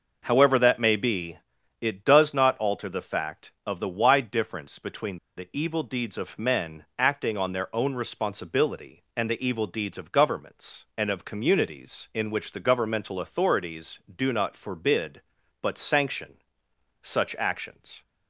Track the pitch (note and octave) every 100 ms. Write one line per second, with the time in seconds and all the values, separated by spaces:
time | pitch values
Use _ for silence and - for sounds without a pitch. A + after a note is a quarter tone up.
0 | _ _ - B2 C#3 C3 B2 B2 A#2 G#2+
1 | B2 G2 E2+ E2 _ _ _ _ A#2 G2
2 | A#2 C#3+ D#3 C#3 C3 - G#2+ G2+ G2+ F2+
3 | - F2+ D#2 D#2 - _ - F#2 G2+ F2+
4 | A#2+ C#3 A2+ A#2 G#2+ F2 C#2+ - - -
5 | G#2+ F2+ _ - F#2 C#3 D#3+ D#3+ B2 B2+
6 | A#2 G#2 F#2 - A#2+ A#2+ E2 D#2 - -
7 | C3 C#3 A#2+ G#2 F#2 F#2 F#2+ A2+ C3+ B2+
8 | A2+ - G#2+ G2+ F2 C3 D3 F2 C#2+ C#2
9 | _ - A2+ A#2 B2+ A2+ G#2 A2 G2+ F#2+
10 | E2+ - D3 F#2 C#2+ _ - - _ -
11 | G#2 F#2+ - G#2 C3 F#3+ F#2 C#2+ B1+ -
12 | - A2+ G#2+ G#2+ - G2+ B2 B2+ A2 A2
13 | - F#2 E2+ - F#3 A#2 E2+ E2 D#2+ -
14 | - F#2 C3 A2+ G2 - G#2 E2+ B2+ B2+
15 | D#2 C#2+ _ _ _ _ G#2 - - D3
16 | C#3 - - - _ _ _ _ _ _
17 | - A#2+ G2 - G#2 F2 - - - -
18 | _ _